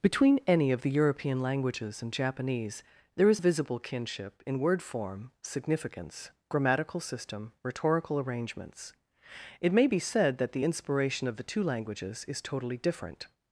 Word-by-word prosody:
Between 275 +7 +6
any 160 -7 +6
of 125 -2 +1
the 140 - 0
European 145 -2 +2
languages 130 -5 -2
and 115 -1 -7
Japanese 130 -4 -3 0.3
there 195 +4 +8
is 215 -2 +5
visible 160 -9 +1
kinship 110 -6 -7
in 135 -1 -2
word 175 +5 +3
form, 110 - -8
significance, 140 - -5 0.2
grammatical 150 +4 +2
system, 110 -6 -8
rhetorical 155 +3 0
arrangements. 120 -4 -7 0.7
It 175 +1 +3
may 240 +7 +7
be 195 -9 +2
said 135 -4 +2
that 125 -1 -1
the 135 +2 -1
inspiration 140 -4 0
of 120 - -3
the - - -9
two 215 - -2
languages 110 - -4
is 145 - -5
totally 125 -3 -5
different. 170 +7 -4
135 Hz, 150 wpm, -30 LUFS, 120-155 Hz, 0.7 s, there